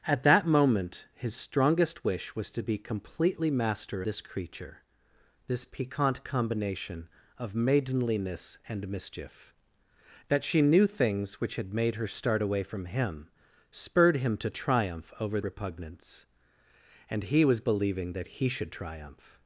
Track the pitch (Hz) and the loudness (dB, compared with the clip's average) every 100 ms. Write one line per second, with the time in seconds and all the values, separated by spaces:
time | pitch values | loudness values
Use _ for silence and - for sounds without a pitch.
0 | - 139 147 185 165 151 143 104 90 - | 0 2 6 6 6 4 6 4 0 -10
1 | - _ 120 - - 139 135 165 170 - | -16 _ -6 -6 -4 2 2 4 0 0
2 | 110 90 - - 101 - 110 104 - 110 | -2 -2 -4 -8 -6 -6 -2 -4 -4 -6
3 | - - 165 - 160 131 113 104 - 98 | -6 0 0 2 -2 0 0 -2 -6 -4
4 | 92 101 - - 87 - - - _ _ | -4 -6 -6 -8 -8 -10 -14 -16 _ _
5 | _ _ _ _ - 123 - - 127 - | _ _ _ _ -6 -6 -6 -8 -8 0
6 | 139 127 - 135 113 110 101 95 - 85 | 0 0 -4 -2 0 0 -2 -4 -8 -10
7 | 82 _ _ - 117 107 120 143 131 127 | -12 _ _ -10 -6 0 4 2 2 -2
8 | 120 107 95 87 - - - 107 95 98 | 0 0 -2 -6 -10 -12 -8 -8 -6 -6
9 | - - 71 - - _ _ _ _ _ | -8 -10 -12 -16 -20 _ _ _ _ _
10 | _ - _ 143 - 165 147 170 202 - | _ -20 _ -2 2 4 6 6 4 2
11 | 117 101 101 - 117 - 98 107 117 110 | 0 2 -4 -4 -6 -4 -4 0 0 0
12 | 110 - 123 107 104 101 95 101 87 113 | -6 -2 0 2 2 0 -2 -6 -4 -2
13 | 117 78 76 _ _ _ _ - - 180 | -2 -4 -14 _ _ _ _ -8 0 6
14 | 170 147 127 107 107 - - 123 98 82 | 6 4 0 0 -4 -4 2 2 2 -4
15 | - - 107 104 95 - 98 85 80 90 | -12 -6 -2 -2 -4 -6 -8 -6 -12 -12
16 | - - - _ _ _ _ _ _ - | -12 -12 -16 _ _ _ _ _ _ -20
17 | _ 110 95 151 147 117 117 104 101 92 | _ -4 2 4 6 4 2 2 2 0
18 | 90 90 87 - 127 - 85 - 85 80 | -4 -6 -8 -2 -2 -2 -6 -6 -10 -10
19 | 73 65 - - | -12 -16 -20 -20